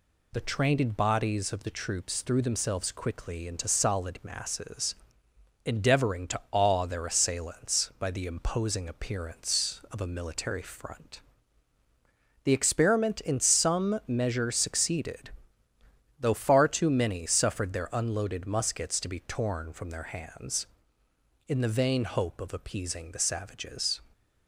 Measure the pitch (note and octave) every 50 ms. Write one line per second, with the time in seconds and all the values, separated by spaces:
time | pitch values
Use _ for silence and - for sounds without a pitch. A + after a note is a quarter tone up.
0 | _ _ _ _ _ _ - A#2+ - - - - C#3 C#3 D3 C#3 C#3 A#2 G#2 -
1 | G#2 G#2+ A2 A2 G#2+ G#2+ G#2+ G#2 G2 - - G2+ - A2 - - - - G2+ F2+
2 | - - - - - - B2+ C3 B2 B2+ A2+ - - A2+ G2+ F#2 - - - -
3 | - A#2+ - - - - F2 E2 E2+ F2 F2 E2+ - - - - - A2+ G2+ G2
4 | F2+ F#2 F2 - - D#2+ D#2 - - - - - - - - - - - - -
5 | - _ _ _ _ _ _ - - _ _ _ _ - A#2+ A2 G2 B2 C3 C#3
6 | C3+ G#2+ F#2 F2 F2+ E2 - - - _ - G2+ G2+ G2+ G2 F2+ F2+ F2 F2+ E2+
7 | E2 E2 - - - - F2 F2 E2+ E2 - - - - - - - - - _
8 | F#2+ F#2+ F2+ F#2+ F2+ F2 E2+ F2 - - - A#2+ A2 A2 G2+ G2+ F2 E2 D#2+ -
9 | - - G#2+ F#2 E2 E2 - - - - - - - - - - - - - G#2
10 | G2 F2 F2 F2 E2+ E2 D#2 - - A#2 G#2+ - - - - - - - - -
11 | - - - - - - _ _ _ _ _ _ _ _ _ _ _ _ _ _
12 | _ _ _ _ _ _ _ _ _ C3+ C3+ C3+ - - - - D#3 - A3+ A3
13 | A3 A3 G#3 - - - C#3 - - - - - - E3 E3+ F3+ F#3+ G3 G#3+ -
14 | - - A#2+ A#2+ B2 B2 A#2 B2+ A#2 A#2+ - - - - - - - - E3+ D#3+
15 | A#2+ - - - - - - - - _ _ _ _ _ _ _ - - _ _
16 | _ _ _ _ - A#2 G#2+ - - - C#3 C3+ D3 D3+ - - E3+ D#3+ C#3 B2
17 | A#2+ A2 F#2+ E2+ E2 - - - - A2 - - G#2+ F2+ F#2+ G#2+ G2+ - - A#2+
18 | A2+ A#2 G#2+ G#2+ G#2 G2 G2 F#2 - G2 G2+ A2 A2+ - - - - - - -
19 | - F2+ F#2+ F2 _ - - - A#2 G#2 F#2 D#2+ D#2+ E2 D#2 - G2+ F2 E2 E2
20 | D#2+ - - F2+ D#2+ - - - - C3 - - - _ _ _ _ _ _ _
21 | _ _ _ _ _ _ _ _ _ - D3 B2+ B2 A2+ A2 A#2+ B2+ C3 C3 B2+
22 | A#2 G2+ - A#2 F#2+ E2+ - - F#2 - - F2 - - - G#2 F2+ F2 - F2
23 | E2 E2 F2 - - - - F2 G2 - - - - - - - - - - -
24 | - _ _ _ _ _ _ _ _